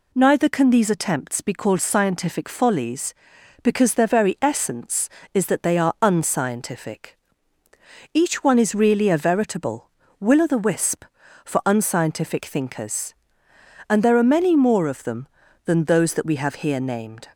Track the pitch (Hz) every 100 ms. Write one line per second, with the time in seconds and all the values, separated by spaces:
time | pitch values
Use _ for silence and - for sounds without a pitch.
0 | _ 254 262 285 302 - 269 240 214 208
1 | - 147 - - - 185 208 185 - 214
2 | 196 180 170 - - - 247 180 117 127
3 | - _ _ - - _ 247 - 254 -
4 | 226 240 202 - 277 285 - 120 - -
5 | - - - 202 175 185 170 175 165 -
6 | 220 170 156 - 127 120 - 127 - 107
7 | - _ _ _ _ _ _ _ _ -
8 | - 302 349 - 285 247 220 208 214 208
9 | 208 160 165 185 214 175 120 113 _ _
10 | _ _ 202 294 330 254 208 156 - -
11 | - _ - - - - - 208 - 180
12 | 160 - 160 151 - 151 131 - 107 -
13 | - _ _ _ _ _ _ - - 214
14 | 233 233 240 311 359 320 254 214 156 131
15 | - 113 135 _ _ _ - 165 156 165
16 | 165 - 156 147 143 - 156 135 131 117
17 | 110 110 -